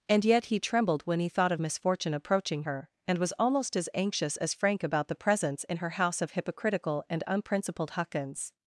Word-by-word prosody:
And 210 Hz, 0 st, +6 dB
yet 230 Hz, +1 st, +6 dB
he 215 Hz, -3 st, 0 dB
trembled 195 Hz, -9 st, +2 dB
when 170 Hz, -1 st, 0 dB
he 175 Hz, 0 st, 0 dB
thought 180 Hz, 0 st, +3 dB
of 170 Hz, -2 st, 0 dB
misfortune 165 Hz, +1 st, 0 dB
approaching 160 Hz, 0 st, 0 dB
her, 145 Hz, -1 st, -6 dB, 0.2 s
and 180 Hz, -1 st, +2 dB
was 180 Hz, -1 st, 0 dB
almost 250 Hz, -1 st, +2 dB
as 175 Hz, -, 0 dB
anxious 185 Hz, -6 st, 0 dB
as 165 Hz, -2 st, -1 dB
Frank 200 Hz, -2 st, +1 dB
about 155 Hz, -2 st, 0 dB
the 165 Hz, -, -2 dB
presence 160 Hz, -6 st, +1 dB
in 175 Hz, -1 st, -4 dB
her 170 Hz, -1 st, -4 dB
house 175 Hz, -1 st, +1 dB
of 165 Hz, -4 st, -2 dB
hypocritical 175 Hz, -4 st, -2 dB
and 165 Hz, -3 st, -2 dB
unprincipled 195 Hz, -5 st, -2 dB
Huckins. 155 Hz, -6 st, -4 dB
175 Hz, 200 wpm, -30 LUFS, 160-200 Hz, 0.2 s, And